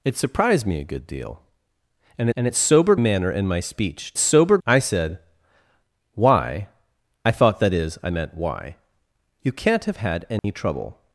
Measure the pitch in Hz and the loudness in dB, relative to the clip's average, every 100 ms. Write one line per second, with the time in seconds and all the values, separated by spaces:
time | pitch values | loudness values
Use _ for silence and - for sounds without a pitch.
0 | 135 - - - 226 185 107 80 71 67 | -4 -4 -4 0 2 2 0 -6 -6 -10
1 | 67 69 55 - _ _ _ _ _ _ | -10 -12 -12 -14 _ _ _ _ _ _
2 | _ - 117 120 123 - - 156 180 196 | _ -4 -2 0 -2 -2 4 4 6 4
3 | 113 98 90 98 98 87 - - 98 - | 4 2 0 -2 -2 -2 -4 -4 -6 -6
4 | - - - 151 170 202 117 131 - 92 | -12 -4 4 4 6 2 4 0 2 -2
5 | 80 85 _ _ _ _ _ _ _ _ | -2 -6 _ _ _ _ _ _ _ _
6 | _ - 123 110 60 76 101 _ _ _ | _ 2 4 4 0 -8 -12 _ _ _
7 | _ _ 113 - 117 101 101 90 80 - | _ _ -2 4 2 4 0 0 -2 -6
8 | 90 85 78 80 82 50 64 - _ _ | -6 -4 -6 -6 -6 -6 -12 -18 _ _
9 | _ _ _ _ 135 - - 226 - - | _ _ _ _ -8 -2 -2 0 -4 -6
10 | 104 82 - 110 101 - 90 69 53 - | -4 -4 -4 -4 -4 -4 -6 -6 -10 -16
11 | _ | _